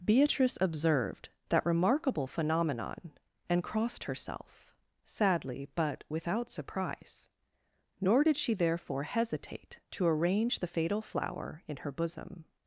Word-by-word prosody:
Beatrice 260 +4 +5
observed 160 -7 +1 0.2
that - - +3
remarkable 180 - +2
phenomenon 160 0 -1 0.4
and 175 0 +3
crossed 220 +5 -2
herself, - - -7 0.3
sadly, 140 - 0
but 155 -4 -1
without 175 +10 -2
surprise; - - -5 0.7
nor 210 +9 +5
did 305 -1 +4
she 275 -6 +2
therefore 165 -7 0
hesitate 230 +9 -3
to 180 - -1
arrange 175 +9 +3
the 180 - -2
fatal 175 +5 -1
flower 165 -6 -5
in 150 -3 -6
her 145 - -6
bosom. 165 +2 -5
175 Hz, 120 wpm, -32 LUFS, 160-220 Hz, 0.7 s, Beatrice